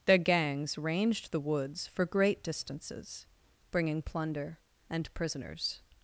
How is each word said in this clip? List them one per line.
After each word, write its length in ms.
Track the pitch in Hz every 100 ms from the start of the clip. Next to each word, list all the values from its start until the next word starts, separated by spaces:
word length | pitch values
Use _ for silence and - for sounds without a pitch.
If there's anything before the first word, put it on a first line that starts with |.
Their 120 | - 190
gangs 600 | 170 175 151 143 147 -
ranged 540 | 156 170 220 214 -
the 80 | 160
woods 500 | 143 147 135 151 -
for 120 | -
great 380 | 175 196 196 -
distances, 800 | - - - 147 - - - - - _ _ _ _
bringing 300 | 180 165 156
plunder 560 | - 165 160 151 147 160 _ _ _
and 240 | 165 156
prisoners. 680 | - 165 139 - 160 - - _ -